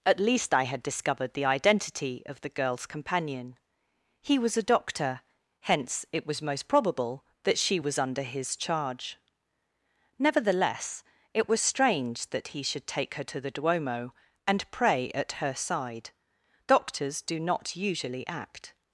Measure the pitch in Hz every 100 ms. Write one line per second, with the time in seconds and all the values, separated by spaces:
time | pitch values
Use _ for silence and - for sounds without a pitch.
0 | 185 180 208 247 - 135 127 135 143 -
1 | - 135 131 - 135 135 202 214 - -
2 | 139 123 - 139 147 - 131 123 - 156
3 | - 180 156 131 123 127 _ _ _ _
4 | _ _ - 277 233 226 208 240 - -
5 | 139 131 _ _ _ _ - 165 127 -
6 | - 165 - 147 151 139 - 285 208 143
7 | 120 135 _ _ - - - 190 147 143
8 | 131 131 131 135 131 - - 160 139 127
9 | - - _ _ _ _ _ _ _ _
10 | _ _ 285 302 208 185 165 - - -
11 | _ _ _ - - 220 - - 262 160
12 | 123 117 - 120 - 147 135 143 - -
13 | 135 - 139 143 131 143 156 175 139 120
14 | 123 _ _ _ - 196 - - 240 139
15 | 127 - - - 143 131 - 165 127 117
16 | - _ _ _ _ _ - 180 - -
17 | 143 147 - 160 160 143 - 170 202 165
18 | 127 127 - 160 - - - _ _